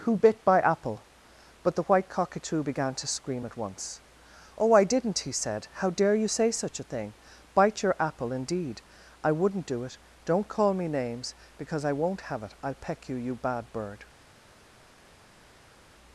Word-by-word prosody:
Who 230 -2 +3
bit 220 +3 +6
by 190 -2 +7
apple?" 125 -9 0 0.5
But 180 -1 +1
the 175 - 0
white 190 +1 +4
Cockatoo 170 -3 -2
began 140 -2 -2
to 140 - -5
scream 130 -3 -3
at 115 - -11
once. 100 -5 -8 0.5
"'Oh, 220 +2 +4
I 205 -3 +10
didn't!" 220 - +1
he 135 - -6
said. 105 -1 -2
"How 190 -1 -1
dare 200 +3 +4
you 215 0 +2
say 225 +2 +3
such 200 -10 -3
a 135 - -12
thing? 105 -1 -7 0.4
Bite 205 +1 +5
your 190 -3 +3
apple, 140 -6 -2
indeed! 130 - -4 0.4
I 155 - +4
wouldn't 185 +1 +1
do 125 -3 -4
it. 130 - -11 0.3
Don't 185 +6 +1
call 205 -3 +3
me 180 -3 -2
names, 125 -3 -4 0.2
because 150 0 -5
I 145 - +2
won't 175 +6 -2
have 135 -7 -6
it. 100 - -13
I'll 140 -1 -4
peck 165 +2 -9
you, 135 - -5
you 125 +1 -5
bad 120 -1 -4
bird! 105 -2 -9
155 Hz, 180 wpm, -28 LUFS, 125-195 Hz, 0.5 s, I